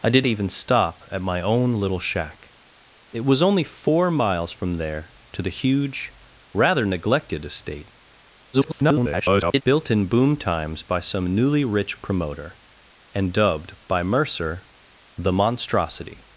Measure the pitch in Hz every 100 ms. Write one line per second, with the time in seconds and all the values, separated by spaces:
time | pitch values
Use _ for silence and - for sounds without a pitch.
0 | 113 131 127 107 98 - - 123 87 -
1 | - 95 92 90 92 120 123 113 98 90
2 | - 92 76 - - - - - - -
3 | - 117 135 135 180 202 143 - - 160
4 | 180 156 110 87 85 - 92 85 78 78
5 | 80 - - - 90 - 131 139 143 135
6 | - - - - - 95 143 170 104 92
7 | 98 143 - 76 76 - - 73 76 -
8 | - - - - - 135 - - 147 147
9 | 123 82 92 98 87 135 - 147 - 107
10 | 92 117 139 147 101 82 78 80 - 90
11 | - 98 90 98 135 147 131 104 98 -
12 | - 95 78 73 73 - - - - -
13 | - 98 95 95 104 78 76 - - 92
14 | 87 123 151 - 80 90 - - - -
15 | - - 90 92 107 120 - 107 80 -
16 | 78 - -